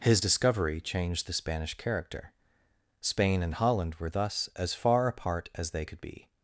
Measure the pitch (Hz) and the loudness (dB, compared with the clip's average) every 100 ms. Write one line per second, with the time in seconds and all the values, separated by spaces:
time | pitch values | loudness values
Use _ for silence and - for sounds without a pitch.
0 | 120 107 101 - 127 113 80 80 - 92 | 6 4 4 4 4 2 0 -2 -4 -2
1 | 87 87 - - - 80 78 - 117 101 | 0 -2 -4 -6 -4 -4 -4 -6 -4 -4
2 | - - - _ _ _ _ _ _ _ | -4 -12 -12 _ _ _ _ _ _ _
3 | - - 98 95 85 80 117 110 85 78 | -4 2 2 4 0 2 2 2 0 -4
4 | 82 98 107 - - - 90 - 120 120 | -4 -2 -2 -4 -8 -4 -4 0 4 4
5 | 123 - 90 87 - - 80 80 78 - | 2 -2 -2 -2 -4 -8 -4 -4 -6 -8
6 | - - - _ | -12 -12 -20 _